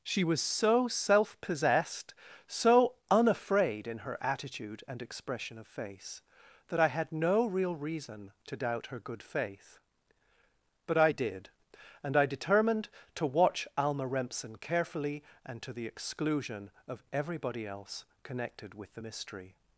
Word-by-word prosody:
She 195 Hz, -, +1 dB
was 165 Hz, -5 st, +2 dB
so 235 Hz, +3 st, +5 dB
self 210 Hz, -2 st, +4 dB
possessed, -, -, +1 dB, 0.3 s
so 245 Hz, +1 st, +6 dB
unafraid 200 Hz, -, +4 dB
in 115 Hz, -1 st, -7 dB
her 105 Hz, -, -7 dB
attitude 130 Hz, -6 st, -5 dB
and 130 Hz, -3 st, -9 dB
expression 120 Hz, -1 st, -7 dB
of 110 Hz, -, -17 dB
face, 100 Hz, -2 st, -10 dB, 0.5 s
that 165 Hz, -, +1 dB
I 160 Hz, -, +8 dB
had 160 Hz, +2 st, -4 dB
no 175 Hz, +9 st, +3 dB
real 185 Hz, -4 st, -1 dB
reason 140 Hz, -10 st, -8 dB, 0.2 s
to -, -, -8 dB
doubt 120 Hz, -3 st, -3 dB
her -, -, -9 dB
good -, -, -10 dB
faith. 100 Hz, 0 st, -6 dB, 1.1 s
But 165 Hz, -, +1 dB
I 160 Hz, 0 st, +8 dB
did, 95 Hz, -10 st, -4 dB, 0.5 s
and 140 Hz, 0 st, -4 dB
I 145 Hz, -1 st, +7 dB
determined 210 Hz, -, +2 dB, 0.3 s
to 155 Hz, -, -1 dB
watch 170 Hz, +6 st, +3 dB
Alma 140 Hz, -2 st, 0 dB
Remsen 125 Hz, -3 st, -4 dB
carefully 155 Hz, -3 st, -3 dB, 0.2 s
and 120 Hz, -3 st, -11 dB
to 130 Hz, -, -8 dB
the 120 Hz, -1 st, -7 dB
exclusion 125 Hz, -8 st, -4 dB, 0.2 s
of 125 Hz, -4 st, -10 dB
everybody 140 Hz, -7 st, -4 dB
else 100 Hz, 0 st, -9 dB, 0.2 s
connected 120 Hz, -5 st, -8 dB
with 105 Hz, -2 st, -14 dB
the 115 Hz, -, -12 dB
mystery. 100 Hz, -4 st, -10 dB
140 Hz, 145 wpm, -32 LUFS, 115-170 Hz, 1.1 s, I